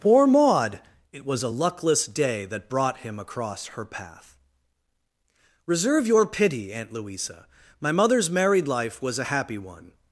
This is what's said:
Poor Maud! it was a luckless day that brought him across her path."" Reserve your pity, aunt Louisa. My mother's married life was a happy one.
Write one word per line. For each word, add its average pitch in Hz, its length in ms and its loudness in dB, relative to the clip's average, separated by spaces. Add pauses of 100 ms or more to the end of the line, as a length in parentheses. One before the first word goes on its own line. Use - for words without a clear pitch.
Poor 247 240 6
Maud! 254 560 4 (320)
it 139 140 -12
was 131 160 -2
a 123 60 -4
luckless 160 580 0
day 110 400 -4
that 104 240 -12
brought 131 280 -2
him 107 220 -12
across 104 480 -10
her 113 160 -12
path."" - 540 -18 (1300)
Reserve 220 420 0
your 220 180 6
pity, 127 460 -2
aunt 110 220 -10
Louisa. 98 520 -10 (360)
My 147 100 0
mother's 208 380 2
married 185 360 2
life 120 360 -4
was 123 160 -4
a 127 80 -4
happy 127 340 -4
one. 87 320 -18 (220)